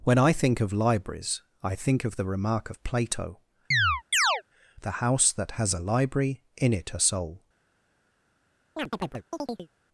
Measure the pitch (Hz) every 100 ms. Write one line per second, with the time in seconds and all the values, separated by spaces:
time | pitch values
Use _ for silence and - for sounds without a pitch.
0 | - 123 139 160 135 120 104 101 113 110
1 | - 80 - - _ _ 95 95 - 131
2 | 113 - 95 95 104 110 - - - 120
3 | 117 - 85 - _ _ _ 1077 1077 1077
4 | _ - - - - _ _ - 104 -
5 | 120 135 - - 98 - 110 87 90 117
6 | 135 139 135 135 _ - 131 104 - 82
7 | - 98 82 90 _ _ _ _ _ _
8 | _ _ _ _ _ _ _ 320 269 202
9 | 180 117 - - 285 233 170 _ _